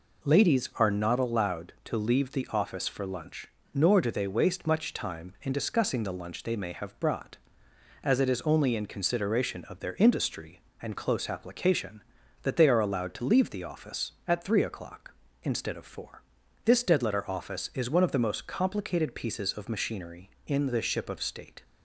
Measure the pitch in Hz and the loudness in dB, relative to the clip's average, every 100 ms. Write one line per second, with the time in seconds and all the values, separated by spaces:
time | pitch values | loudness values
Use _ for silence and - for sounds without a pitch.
0 | _ _ 139 170 185 131 - - 110 101 | _ _ 4 6 8 4 0 2 2 4
1 | 107 123 123 117 101 85 87 - - 113 | 2 2 2 2 0 -2 -8 -18 -6 -2
2 | 107 127 131 - - 107 98 92 - - | 2 2 2 -4 -2 -2 -2 -4 -8 -6
3 | 98 92 80 - - _ _ 139 165 202 | -6 -6 -10 -14 -16 _ _ 2 6 6
4 | 120 104 98 104 170 - 160 156 - - | 2 -2 0 2 2 0 -2 -2 -2 -6
5 | 101 82 90 - 143 135 - - 208 120 | -6 -8 -12 -8 -4 -4 -2 -2 0 -2
6 | 101 92 87 87 - 113 90 85 98 _ | -2 -4 -6 -8 -4 -4 -4 -6 -10 _
7 | 160 107 - - _ _ - _ - - | -2 -2 -8 -20 _ _ -20 _ -20 -6
8 | 147 131 127 123 - 156 139 113 104 104 | 0 2 2 2 2 4 4 0 -2 -4
9 | 95 120 101 113 127 - - 95 92 - | -2 -2 0 0 -2 -6 -12 -8 -8 4
10 | 226 180 - - 80 - _ _ 117 104 | 4 4 -4 -6 -14 -18 _ _ -8 -4
11 | - 113 - 92 92 - 185 185 87 107 | -2 -2 -2 -6 -8 -2 0 0 -4 -14
12 | _ _ _ _ 139 - 151 120 104 95 | _ _ _ _ -4 4 6 6 2 -2
13 | 90 - 127 254 220 95 87 - - - | -4 -4 2 4 4 -4 -8 -10 -12 -8
14 | - _ - 170 180 208 95 - - - | -10 _ -2 -2 2 2 2 -4 -14 -14
15 | - _ - _ 156 120 - 85 - - | -20 _ -20 _ -4 -2 -4 -8 -10 -14
16 | - - _ _ _ _ - 240 - 147 | -14 -18 _ _ _ _ 4 4 4 2
17 | 117 101 - 95 - 95 - - 120 156 | 4 0 -2 -6 -6 -8 -6 -6 0 2
18 | 185 131 117 - - - 185 208 - 175 | 2 2 0 -2 -8 -4 -2 -2 -2 -2
19 | 151 - 117 - 98 - 101 107 - 107 | -2 -4 -6 -4 -6 -6 -6 -4 -4 -4
20 | 87 87 92 _ - 143 139 120 - 117 | -8 -12 -18 _ -2 0 2 0 0 -4
21 | - 92 - - - - _ _ | -4 -6 -6 -8 -14 -20 _ _